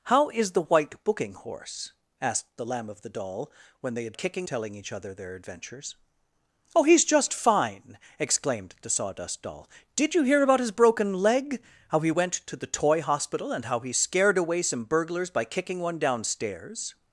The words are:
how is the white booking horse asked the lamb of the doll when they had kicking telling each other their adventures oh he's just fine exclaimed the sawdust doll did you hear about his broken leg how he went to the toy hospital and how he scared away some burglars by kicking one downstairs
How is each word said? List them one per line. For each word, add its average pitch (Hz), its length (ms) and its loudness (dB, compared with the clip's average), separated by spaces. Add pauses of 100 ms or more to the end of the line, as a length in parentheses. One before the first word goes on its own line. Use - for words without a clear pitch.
how 285 240 4
is 220 240 -2
the 180 100 2
white 156 400 2
booking 123 300 -2
horse - 600 -14 (260)
asked 120 280 -4 (100)
the 120 80 -8
lamb 117 240 -6
of 104 140 -16
the 113 60 -14
doll 101 420 -8 (300)
when 127 120 -6
they 117 100 -6
had 113 140 -10
kicking 180 380 -8
telling 110 260 -6
each 101 180 -14
other 101 220 -10
their 95 220 -12
adventures 92 600 -14 (800)
oh 311 100 6
he's 320 200 8
just 294 300 2
fine 117 640 0 (200)
exclaimed 117 640 -2
the - 80 -14
sawdust 95 540 -6
doll 110 260 -12 (260)
did 311 200 0
you 330 80 4
hear 285 180 4
about 262 180 6
his 240 120 -2
broken 226 420 4
leg 240 480 2 (280)
how 160 100 2
he 160 120 2
went 175 220 0 (140)
to - 100 -10
the 127 100 -8
toy 156 360 2
hospital 156 500 -2
and 135 140 -6
how 117 140 -2
he 123 120 -8
scared 185 460 2
away 175 240 0
some 123 240 -4
burglars 170 440 -2
by 117 140 -2
kicking 180 380 -6
one 170 180 -4
downstairs 120 960 -4 (180)